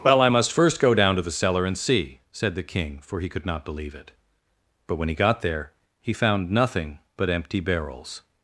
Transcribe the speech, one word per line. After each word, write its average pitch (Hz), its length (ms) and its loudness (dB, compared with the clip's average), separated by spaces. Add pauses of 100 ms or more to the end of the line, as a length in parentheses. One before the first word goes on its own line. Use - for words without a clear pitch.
"Well, 135 180 6
I 127 80 6
must 120 220 2
first 165 280 2
go 123 160 4
down 98 200 4
to 92 60 0
the 85 100 -6
cellar 92 340 0
and 92 120 -4
see," 87 440 -2 (100)
said 101 240 -4
the 90 80 -6
king, 76 400 -8
for 95 160 -8
he 90 100 -6
could - 160 -10
not 82 200 -6
believe 76 280 -10
it; - 180 -20 (760)
but 90 80 -2
when 80 140 -4
he 80 60 -4
got 104 260 2
there 78 320 -6 (280)
he 113 120 -4
found 101 380 0
nothing 92 500 -2 (160)
but 95 120 -2
empty 87 320 -2
barrels. 78 640 -6 (220)